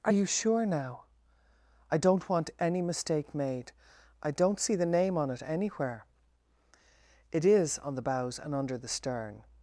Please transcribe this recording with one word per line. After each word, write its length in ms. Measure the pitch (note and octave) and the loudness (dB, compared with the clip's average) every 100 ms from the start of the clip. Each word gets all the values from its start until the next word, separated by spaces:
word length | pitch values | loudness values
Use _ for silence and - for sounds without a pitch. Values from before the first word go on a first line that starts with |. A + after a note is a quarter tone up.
"Are 80 | - | 4
you 160 | G3+ | 4
sure 400 | F#3+ - A3 A3+ | 2 0 2 2
now? 380 | A3 D#3 C3 A#2+ - _ _ _ _ _ _ _ _ | 2 -2 -4 -10 -18 _ _ _ _ _ _ _ _
I 60 | D#3 | 2
don't 320 | F#3 F#3+ - | 4 4 2
want 220 | F3 D#3 - | 0 0 -2
any 220 | E3+ F3+ | 0 0
mistake 540 | F3 E3 - D#3 D3 | -2 -4 -2 -2 -2
made. 380 | D3 C3+ B2+ A#2+ _ - - _ _ | -4 -2 -4 -8 _ -20 -20 _ _
I 80 | D3+ | -6
don't 280 | C#3+ F3+ G3+ | 2 2 2
see 160 | - | 0
the 100 | G3 | 2
name 320 | E3+ E3+ F#3+ F3 | 4 4 2 2
on 120 | C#3 | -2
it 140 | B2 | -4
anywhere." 640 | - D#3+ G#3 - C3+ A2+ - _ _ _ _ _ _ _ _ _ _ _ _ | -4 -2 -2 -2 -4 -4 -14 _ _ _ _ _ _ _ _ _ _ _ _
"It 140 | E3 | 2
is 340 | F3 G#3 D#3 - | 6 6 4 -2
on 160 | C#3+ | -6
the 60 | C3 | -6
bows 380 | B2 C3 B2 B2 | -2 -2 -4 -6
and 160 | D#3 | -6
under 220 | C#3 C3+ B2+ | -4 -2 -6
the 100 | B2+ | -6
stern." 560 | - C#3 B2 A2 G#2 G#2+ - | -6 -4 -4 -6 -12 -20 -20